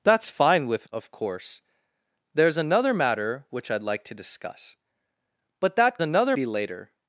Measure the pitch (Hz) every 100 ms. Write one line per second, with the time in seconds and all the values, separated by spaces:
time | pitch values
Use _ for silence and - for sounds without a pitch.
0 | - 220 - - 147 180 127 110 - 110
1 | - - 107 92 - - _ _ _ _
2 | _ _ _ 147 165 156 156 196 269 214
3 | 131 107 107 131 _ 123 - 107 104 104
4 | - 104 95 - 87 - - - _ _
5 | _ _ _ _ _ _ 185 202 240 247
6 | 160 170 254 254 123 104 101 90 101 _